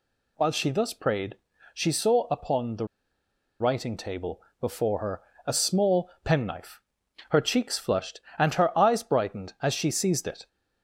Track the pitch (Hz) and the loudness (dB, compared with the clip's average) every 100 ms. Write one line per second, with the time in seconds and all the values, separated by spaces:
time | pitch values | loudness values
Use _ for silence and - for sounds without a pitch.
0 | _ _ _ _ 156 - 147 143 233 - | _ _ _ _ -2 0 -2 0 -2 -2
1 | 135 104 101 - _ _ - - 170 151 | -2 0 -4 -10 _ _ -20 -2 -2 2
2 | 220 240 - 147 - 131 120 110 110 _ | 4 2 2 -4 0 -2 0 -4 -6 _
3 | _ _ _ _ _ _ 120 131 127 101 | _ _ _ _ _ _ 0 0 -4 -6
4 | - 92 87 82 _ _ 120 - 113 98 | -6 -6 -6 -8 _ _ -6 0 0 0
5 | 104 95 _ _ - - - 185 202 180 | -4 -6 _ _ -4 -2 0 2 4 2
6 | 170 _ - 156 107 85 - - _ _ | 0 _ 0 0 0 -8 -12 -20 _ _
7 | _ - - 156 - 247 240 - - 95 | _ -20 0 0 2 0 0 -6 0 -2
8 | - - - - 151 - 175 160 208 233 | -2 -18 -16 0 0 2 2 4 4 2
9 | - 135 104 104 95 _ 139 - 156 - | 2 0 0 -6 -12 _ -4 0 -2 0
10 | 190 156 - - - _ _ _ | 0 0 -2 -12 -18 _ _ _